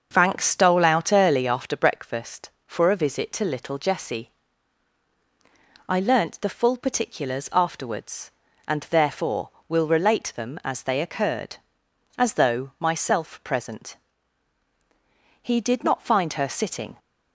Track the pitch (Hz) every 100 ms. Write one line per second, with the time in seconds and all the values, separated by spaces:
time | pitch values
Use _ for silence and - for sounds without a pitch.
0 | _ - 180 - - - 185 175 170 160
1 | - 202 185 139 127 127 - 139 160 -
2 | - 117 - - - _ _ - 175 202
3 | 151 - - - 196 127 - 139 190 185
4 | - 117 123 _ _ _ _ _ _ _
5 | _ _ _ _ _ _ _ - - 185
6 | 196 254 170 - 196 - 240 254 262 -
7 | - - 135 131 - 180 175 - 127 107
8 | - - - _ _ _ - 151 - 165
9 | 147 - 160 101 - _ _ 165 156 160
10 | 190 226 - - 113 147 - 135 - 131
11 | 170 - 196 113 98 - _ _ _ _
12 | _ - 247 - 131 120 135 _ 165 165
13 | - 196 160 - - 131 - 110 - -
14 | _ _ _ _ _ _ _ _ _ _
15 | _ _ _ _ - 233 220 247 320 -
16 | - 214 165 - 139 - 202 - 104 -
17 | _ _ _